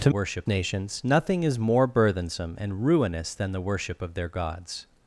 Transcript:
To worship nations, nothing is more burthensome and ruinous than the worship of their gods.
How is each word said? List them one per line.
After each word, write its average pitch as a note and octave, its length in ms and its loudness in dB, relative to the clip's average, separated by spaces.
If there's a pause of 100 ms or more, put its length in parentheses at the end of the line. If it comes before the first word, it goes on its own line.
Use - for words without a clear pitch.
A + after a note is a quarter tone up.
To - 80 6
worship G2+ 400 0
nations, G2 560 -2
nothing D#3+ 420 2
is C3+ 140 0
more A#2 280 4
burthensome F2+ 720 0
and G2+ 260 -4
ruinous G#2+ 500 2
than G2 200 -4
the F#2 80 -2
worship F#2+ 400 -4
of F2 140 -8
their F2 120 -4
gods. E2+ 580 -6 (220)